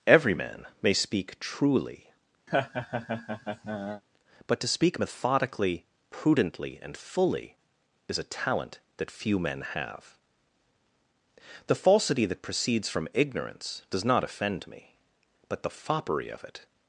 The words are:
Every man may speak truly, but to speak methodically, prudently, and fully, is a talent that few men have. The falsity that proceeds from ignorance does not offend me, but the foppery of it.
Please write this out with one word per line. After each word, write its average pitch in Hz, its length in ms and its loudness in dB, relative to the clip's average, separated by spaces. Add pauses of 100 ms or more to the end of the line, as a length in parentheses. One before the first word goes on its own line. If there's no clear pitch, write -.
Every 131 260 8
man 62 320 -6 (160)
may 101 120 6
speak - 460 -2
truly, 110 680 0 (2500)
but - 140 0
to - 60 -4
speak - 320 0
methodically, 110 880 0 (280)
prudently, 87 680 0
and 69 140 -12
fully, 104 600 -2 (520)
is - 100 -4
a 82 60 -6
talent - 560 -6 (180)
that - 120 -4
few 101 300 0
men 71 220 -2
have. - 520 -10 (1500)
The - 80 4
falsity 185 500 6
that 90 160 -4
proceeds - 480 -2
from 80 240 -2
ignorance 80 760 -4
does 95 140 -2
not 117 200 2
offend 101 440 -4
me, - 280 -20 (520)
but - 140 -6
the 82 80 -4
foppery 76 600 -2
of 55 140 -12
it. - 220 -18 (240)